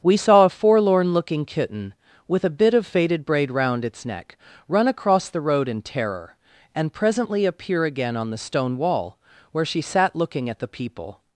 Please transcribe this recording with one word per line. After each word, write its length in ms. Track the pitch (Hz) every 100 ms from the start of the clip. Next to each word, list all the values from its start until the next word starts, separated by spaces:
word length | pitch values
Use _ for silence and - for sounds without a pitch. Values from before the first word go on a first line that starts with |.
We 140 | 175 202
saw 280 | - 202
a 40 | 190
forlorn 640 | - 214 220 208 185 180
looking 320 | 170 165 151
kitten, 480 | 147 - 123 104 101 - _ _ -
with 160 | 185
a 60 | 185
bit 240 | 147 220
of 140 | 233 202
faded 360 | 185 170 170
braid 280 | 143 147 139
round 340 | 131 131 120
its 180 | 117 -
neck, 320 | 120 92 - _ - - -
run 200 | 190 247
across 420 | 262 202 190 -
the 120 | 170
road 260 | 151 143 127
in 140 | 110
terror 560 | - 139 110 92 85 _ _ _ _
and 200 | 156 156
presently 520 | - 214 226 233 208
appear 380 | 196 - - 175
again 320 | 160 135 120
on 160 | 117 113
the 60 | 110
stone 400 | - 147 127 127
wall, 400 | 170 143 87 _ _ _ _
where 140 | 156
she 160 | 160 170
sat 340 | - 190 185
looking 340 | 170 170 147 123
at 100 | 113
the 80 | 120
people. 540 | - 120 - 85 - _